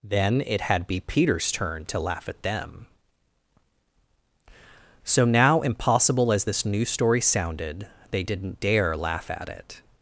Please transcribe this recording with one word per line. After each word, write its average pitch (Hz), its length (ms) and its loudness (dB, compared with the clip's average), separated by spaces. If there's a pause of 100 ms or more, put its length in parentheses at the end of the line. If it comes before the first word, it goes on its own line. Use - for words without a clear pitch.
Then 101 380 0
it 107 200 -4
had 90 260 0
be 90 120 -2
Peter's 139 520 0
turn 80 340 -6
to - 140 -4
laugh 82 280 -4
at - 160 -12
them. 92 440 -8 (2250)
So - 220 2
now, 127 360 6
impossible 123 680 2
as 104 140 2
this - 220 -4
new 104 200 0
story 117 360 2
sounded, 82 680 -2 (240)
they 95 120 -2
didn't 95 380 -6
dare 92 360 2
laugh 82 340 -4
at - 200 -8
it. - 320 -16 (200)